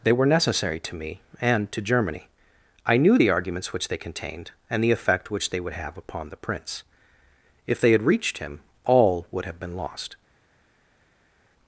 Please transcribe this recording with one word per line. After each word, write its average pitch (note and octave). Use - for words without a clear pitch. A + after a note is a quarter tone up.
'They A2+
were B2
necessary A2
to -
me D#2+
and A2+
to A#2
Germany. G#2
I A#2
knew G3
the A#2+
arguments F2+
which -
they F2+
contained E2
and A2+
the A#2
effect -
which G2+
they F2+
would F2
have D2+
upon D#2
the E2
Prince. -
If -
they A#2+
had G#2+
reached G#3
him D2
all G#2
would F#2
have F2+
been F2
lost.' -